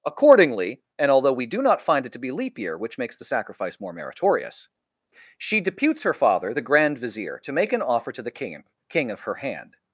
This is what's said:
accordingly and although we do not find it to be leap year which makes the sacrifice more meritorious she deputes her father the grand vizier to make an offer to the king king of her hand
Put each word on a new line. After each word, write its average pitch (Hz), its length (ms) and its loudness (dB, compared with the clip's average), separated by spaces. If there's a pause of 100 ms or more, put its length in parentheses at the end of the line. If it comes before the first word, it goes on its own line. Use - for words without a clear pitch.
accordingly 147 760 6 (160)
and 143 140 2
although 135 220 4
we 123 120 -2
do 185 160 -4
not 247 200 2
find 139 240 0
it 120 80 -12
to 127 60 -14
be 127 120 -6
leap 240 260 -8
year 87 180 -6
which 101 220 -8
makes 123 180 -8
the - 100 -18
sacrifice 101 540 -6
more 92 140 -10
meritorious 80 720 -2 (720)
she - 240 -2
deputes 277 400 -2
her 180 120 0
father 104 420 2
the 139 80 -2
grand 147 360 2
vizier 104 420 -8
to - 120 -12
make 170 220 0
an 110 80 -4
offer 120 280 -2
to - 120 -12
the 113 100 -8
king 90 320 -12 (240)
king 143 220 -2
of 101 120 -10
her 104 140 -6
hand 104 400 -12 (180)